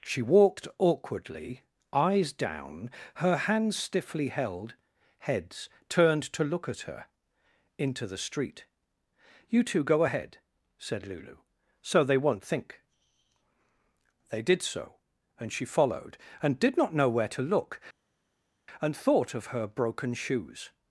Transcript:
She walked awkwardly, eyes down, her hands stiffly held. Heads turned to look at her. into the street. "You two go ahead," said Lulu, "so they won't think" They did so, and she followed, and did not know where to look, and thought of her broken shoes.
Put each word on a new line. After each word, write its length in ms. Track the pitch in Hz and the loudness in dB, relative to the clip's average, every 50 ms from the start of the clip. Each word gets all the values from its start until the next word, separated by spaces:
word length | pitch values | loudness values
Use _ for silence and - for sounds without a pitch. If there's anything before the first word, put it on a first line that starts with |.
| - | -8
She 180 | - - 131 | -6 -4 -4
walked 460 | 117 113 165 202 202 185 - - - - - | 2 6 8 8 8 6 4 -4 -14 -14 -2
awkwardly, 840 | - - 175 160 - - - - - - - - - 78 - 127 - _ _ _ _ _ _ - | 2 2 2 2 2 -4 -8 -8 -8 -8 -10 -12 -10 -10 -10 -12 -12 _ _ _ _ _ _ 0
eyes 400 | 139 151 185 202 202 175 143 - | 2 2 4 2 2 0 0 -2
down, 560 | - 135 98 78 76 69 69 76 82 101 127 - - - - _ | -4 -4 -4 -4 -6 -10 -12 -12 -12 -12 -12 -12 -16 -18 -18 _
her 220 | - 165 180 175 | 0 2 2 2
hands 400 | 143 - - 214 220 220 220 196 | 2 2 2 2 2 2 0 0
stiffly 520 | - - - - 185 - - - 156 147 127 | -2 -6 -2 -2 -4 -4 -2 -4 -4 -4 -2
held. 440 | - 151 131 104 90 90 104 117 - _ _ _ _ _ _ _ _ _ | -2 -2 -4 -2 -4 -8 -10 -12 -14 _ _ _ _ _ _ _ _ _
Heads 500 | - - 131 98 87 - - - - - _ _ _ _ | -4 -2 -2 -2 -4 -6 -14 -16 -16 -16 _ _ _ _
turned 340 | - 175 170 160 156 151 147 - - | 4 6 6 6 6 2 -2 -4 -4
to 100 | - 156 | -2 -2
look 240 | 143 170 175 - | -2 -2 -4 -4
at 140 | - 104 - | -6 -8 -8
her. 240 | - - 67 - - _ _ _ _ _ _ _ _ _ _ _ _ _ _ | -10 -12 -12 -14 -16 _ _ _ _ _ _ _ _ _ _ _ _ _ _
into 280 | - 147 135 127 - 123 | -4 -4 -4 -2 -4 -6
the 120 | 95 95 | -6 -6
street. 480 | 92 - - - 147 131 - - - - _ _ _ _ _ _ _ _ _ _ _ _ - - - _ _ | -8 -8 -6 -4 -4 -4 -4 -6 -16 -20 _ _ _ _ _ _ _ _ _ _ _ _ -20 -20 -20 _ _
"You 140 | 226 233 240 | 2 2 2
two 200 | - - 180 143 | 2 0 0 4
go 220 | - 156 151 165 | 4 4 4 4
ahead," 360 | 139 - - - - - - _ _ _ _ _ _ _ | 2 0 -2 -6 -8 -18 -20 _ _ _ _ _ _ _
said 300 | _ - - - 101 98 | _ -8 -6 -6 -6 -6
Lulu, 300 | 98 95 80 - - - - _ _ _ _ _ _ _ _ | -10 -12 -12 -12 -16 -20 -20 _ _ _ _ _ _ _ _
"so 220 | _ - - 175 143 | _ 2 4 4 6
they 140 | 127 139 | 6 4
won't 260 | 135 139 151 117 98 - | 4 4 2 0 0 -2
think" 380 | - 170 131 - - - _ _ _ _ _ _ _ _ _ _ _ _ _ _ _ _ _ _ _ _ _ _ _ _ _ _ _ _ _ _ _ | -4 -4 -4 -4 -8 -20 _ _ _ _ _ _ _ _ _ _ _ _ _ _ _ _ _ _ _ _ _ _ _ _ _ _ _ _ _ _ _
They 100 | - 110 | -8 -4
did 200 | 113 175 185 180 | 2 2 2 2
so, 360 | - - - - - - - _ _ _ _ _ _ _ _ - | 0 -6 -6 -8 -10 -10 -16 _ _ _ _ _ _ _ _ -10
and 140 | 117 107 - | -8 -8 -6
she 100 | - 127 | -6 -8
followed, 540 | - - - 147 123 87 - - - - - - - - - - | -2 4 4 4 4 2 -4 -8 -14 -18 -20 -20 -20 -10 -2 0
and 160 | 147 131 - | 0 2 4
did 160 | 226 269 262 | 2 2 4
not 180 | - 294 - 165 | 2 0 2 4
know 160 | 151 139 123 | 2 2 4
where 200 | 113 117 110 104 | 4 2 0 0
to 120 | - - | -2 -4
look, 380 | 127 156 208 175 - _ - - - - - _ _ _ _ _ _ _ _ _ _ _ _ _ _ - - - | -2 0 0 0 0 _ -16 -16 -16 -20 -20 _ _ _ _ _ _ _ _ _ _ _ _ _ _ -20 -10 -4
and 160 | - 151 139 | -4 -4 -4
thought 380 | - - 269 294 196 123 - - | 0 2 4 4 4 2 -2 -6
of 120 | 120 - | -10 -8
her 200 | - - 120 110 | -6 -4 -4 -4
broken 480 | 104 - - 120 113 117 - - 123 120 | -4 -2 -2 -2 0 -2 -4 -6 -6 -6
shoes. 560 | - - - 139 117 82 64 - - - - _ _ _ _ | -6 -4 -2 -2 -2 -4 -6 -14 -18 -18 -18 _ _ _ _